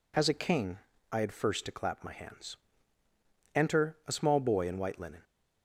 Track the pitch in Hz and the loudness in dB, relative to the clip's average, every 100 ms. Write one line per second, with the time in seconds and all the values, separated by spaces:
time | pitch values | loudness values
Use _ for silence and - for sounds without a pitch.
0 | _ - 156 147 - 165 95 90 _ _ | _ 0 2 0 0 0 0 -8 _ _
1 | _ 113 107 - 113 95 - - 92 76 | _ -2 -2 0 0 0 -6 -4 -4 -4
2 | - - 85 - - - _ _ _ _ | -12 -12 -14 -14 -16 -16 _ _ _ _
3 | _ _ _ _ _ 143 156 160 156 - | _ _ _ _ _ 0 4 4 2 -4
4 | - - 156 147 123 101 87 92 95 95 | -8 0 4 4 4 2 2 -2 -4 -6
5 | 85 78 _ _ _ _ | -12 -14 _ _ _ _